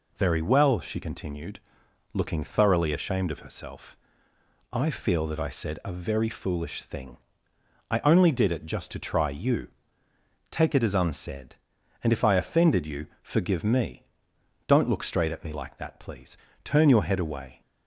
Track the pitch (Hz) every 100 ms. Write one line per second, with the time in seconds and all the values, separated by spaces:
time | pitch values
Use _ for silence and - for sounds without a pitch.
0 | _ - 92 82 85 131 147 107 - -
1 | 82 73 76 73 82 107 _ _ _ _
2 | _ 98 90 80 76 - 104 87 82 73
3 | - 95 90 76 - - 69 67 - -
4 | _ _ _ _ _ _ _ 117 156 -
5 | - 85 78 76 73 - 80 78 - 90
6 | 87 110 113 - 98 87 80 - - 73
7 | 65 60 _ _ _ _ _ _ _ 113
8 | 147 175 180 127 101 80 80 95 - 85
9 | - 85 76 71 113 107 62 _ _ _
10 | _ _ _ _ _ - 160 139 110 95
11 | 87 76 - 67 67 - _ _ _ _
12 | 113 110 110 95 - 165 175 101 78 71
13 | 80 _ - 113 92 90 104 127 85 -
14 | _ _ _ _ _ _ - 139 123 101
15 | - 92 80 80 78 76 69 _ 76 _
16 | - 65 - - _ _ - 147 156 117
17 | 82 98 80 71 65 - _ _